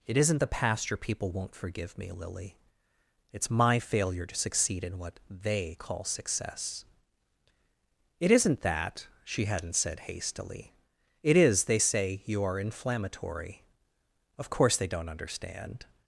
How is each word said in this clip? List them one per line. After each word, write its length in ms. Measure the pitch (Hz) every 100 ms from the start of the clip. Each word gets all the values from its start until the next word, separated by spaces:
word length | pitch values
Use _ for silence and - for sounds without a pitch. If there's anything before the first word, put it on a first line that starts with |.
"It 120 | - 120
isn't 220 | 151 151
the 80 | 127
past 420 | - 120 110 -
your 80 | 101
people 340 | - 107 98
won't 240 | 92 95
forgive 420 | - - 95 87 -
me, 140 | 92
Lily. 460 | 90 87 92 95 _ _ _ _ _ _ _ _
It's 180 | 104 -
my 300 | 113 120 120
failure 460 | - 110 92 90
to 100 | 87
succeed 480 | - 107 - - 92
in 140 | 90 92
what 220 | 87 - -
they 460 | 95 104 104 82
call 280 | 80 - 87
success." 800 | - - - - - - - - - _ _ _ _ _ _ _ _ _ _ _ _ _
"It 120 | 180
isn't 300 | 240 190 143
that," 460 | 92 78 85 - - _
she 220 | - -
hadn't 300 | 101 95 85
said 260 | - 82 80
hastily. 720 | - 87 - - 95 92 - _ _ _ _ _
"It 140 | 151 165
is 280 | 156 98
they 140 | - 110
say 460 | - 110 95 98
you 180 | - 104
are 160 | 98 95
inflammatory. 1040 | 107 - 127 120 95 - 87 80 85 - _ _ _ _ _ _ _ -
Of 120 | -
course 280 | - 127 -
they 100 | 90
don't 220 | 87 82
understand. 760 | 80 - - 90 90 - 123 - _